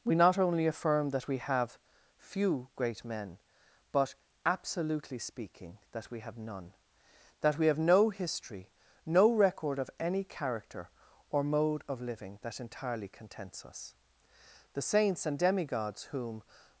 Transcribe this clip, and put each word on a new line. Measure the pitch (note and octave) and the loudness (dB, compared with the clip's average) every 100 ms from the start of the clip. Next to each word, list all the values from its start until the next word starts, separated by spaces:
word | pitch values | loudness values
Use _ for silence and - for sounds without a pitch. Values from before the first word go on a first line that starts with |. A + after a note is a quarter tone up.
We | A#3+ | 2
not | E3 F3 F#3 | 6 6 6
only | F#3 E3+ | 2 4
affirm | D#3+ - D#3+ D3+ D3 | 0 0 0 2 2
that | C3+ - | -2 -2
we | C3+ | -4
have | - C3 A#2+ - _ _ _ _ | 0 0 -2 -6 _ _ _ _
few | - F#3+ G3+ C#3 B2+ | -10 -2 0 0 -4
great | - A#2+ A2 | -4 -4 -4
men, | A#2 A2 G2+ F2+ _ _ _ _ _ | -8 -6 -8 -12 _ _ _ _ _
but, | C#3+ C3+ - _ _ | 0 0 -4 _ _
absolutely | E3 F#3 - F3+ D#3 D#3 - B2 | -2 -2 -4 -4 -2 -2 -4 -10
speaking, | - - G#2 - E2+ G2 _ | -10 -10 -12 -12 -16 -16 _
that | A2+ - | -12 -8
we | A#2 | -10
have | A2+ A#2 | -10 -10
none; | A2 G2 F2+ _ _ _ _ - - _ | -10 -10 -12 _ _ _ _ -20 -20 _
that | D3+ D3 | 0 4
we | D#3+ | 4
have | D3 | 4
no | D#3+ F#3+ A3 | 6 6 6
history, | - - - - G2 F#2 _ _ _ | 0 -6 -6 -8 -12 -12 _ _ _
no | - E3+ A3 | 2 6 6
record | A3+ G3 - D3+ C3+ | 6 4 2 -4 -2
of | C3 - | -4 -4
any | F3 F#3+ | -2 -2
character | F#3+ - C#3 A2+ - G#2 F2 _ - _ _ | -4 -4 -2 -4 -6 -12 -12 _ -20 _ _
or | D3 | -2
mode | C#3+ D3+ D#3 D3+ - | 2 2 2 -2 -6
of | B2+ | -6
living | B2 A2+ G2 G2+ | -6 -6 -10 -10
that | A#2 - | -10 -8
entirely | A#2 - C3 A#2 G2+ | -10 -8 -4 -4 -6
contents | - G#2+ - F#2+ - | -12 -16 -12 -12 -12
us. | - - - _ _ _ _ - - - _ | -14 -16 -16 _ _ _ _ -20 -20 -20 _
The | - | -6
saints | - G#3 G#3+ F3+ | 0 2 2 0
and | D#3 C#3+ | -4 0
demigods | F3+ G3 D3 A#2 G#2+ G2+ | 2 2 0 -2 -2 -6
whom | - C#3 A#2+ A2 - - - _ | -8 -6 -6 -8 -14 -20 -20 _